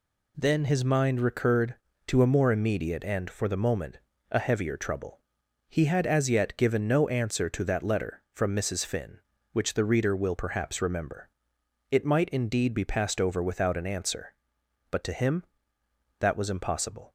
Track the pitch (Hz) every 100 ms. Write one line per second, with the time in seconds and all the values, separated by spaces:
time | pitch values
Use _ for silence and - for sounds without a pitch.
0 | _ _ _ - 135 151 143 139 127 135
1 | 135 127 120 - 123 120 117 - _ _
2 | - 127 127 139 131 107 110 101 80 82
3 | 92 98 90 - 104 98 117 110 73 -
4 | _ _ _ 120 - 110 82 69 - 73
5 | 62 - _ _ _ _ _ - 151 180
6 | - 151 135 113 101 - 120 113 107 135
7 | 151 123 113 - 85 - 95 90 98 107
8 | - - _ - 104 101 - 90 - 87
9 | 62 - _ _ _ 117 - - 107 117
10 | 107 98 95 87 90 98 - - 90 87
11 | 73 - - _ _ _ _ _ _ 135
12 | 143 151 175 135 117 123 123 110 95 113
13 | 104 - 92 90 90 90 92 87 90 95
14 | - - - _ _ _ _ _ _ 90
15 | - 85 127 170 - _ _ _ _ _
16 | _ _ 101 - 101 92 - 80 - 98
17 | -